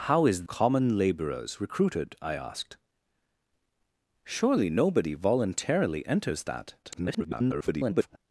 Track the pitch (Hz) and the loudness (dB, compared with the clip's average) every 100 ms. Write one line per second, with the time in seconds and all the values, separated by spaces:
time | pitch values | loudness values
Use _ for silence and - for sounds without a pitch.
0 | - 160 147 90 87 - 120 135 127 104 | 2 4 4 2 -4 0 2 4 2 4
1 | 95 82 76 64 58 - 101 - 98 82 | 2 2 -2 -4 -8 -8 -6 0 0 0
2 | 73 - 80 73 62 - - - _ _ | -6 -8 -8 -6 -8 -12 -14 -16 _ _
3 | _ _ _ _ _ _ _ _ _ _ | _ _ _ _ _ _ _ _ _ _
4 | _ _ - - 240 254 92 82 175 156 | _ _ -12 0 2 4 2 4 4 2
5 | 82 73 95 123 101 87 - 170 120 76 | 0 0 2 2 0 -2 -2 0 0 -2
6 | - 180 - 76 - 62 - _ - - | -2 -2 0 -4 -6 -8 -10 _ -18 -6
7 | 90 - - - 127 139 - - 127 95 | -4 -2 -4 -2 0 0 -2 0 0 0
8 | - - _ | -2 -8 _